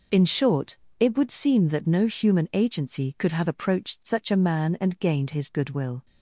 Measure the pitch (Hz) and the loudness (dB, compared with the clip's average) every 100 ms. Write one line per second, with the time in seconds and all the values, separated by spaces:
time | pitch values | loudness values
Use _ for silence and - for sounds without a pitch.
0 | _ 196 180 - 262 147 - - - - | _ 4 4 4 2 2 -2 -14 -20 0
1 | 240 240 269 - 285 254 160 151 160 175 | 0 2 -2 0 2 4 2 0 0 2
2 | 220 - 214 185 156 190 233 - 139 - | 0 2 2 2 0 -2 -2 -2 -6 -4
3 | 135 - 175 160 170 - - 185 - - | -6 -2 -4 -2 -4 -4 -2 -2 -4 -8
4 | - 226 - 196 180 160 156 175 190 180 | -4 -4 0 2 2 2 -2 -2 -4 -2
5 | 175 147 139 151 139 - 139 139 131 123 | -2 0 -2 -6 -4 -4 -4 -4 -6 -8
6 | _ _ | _ _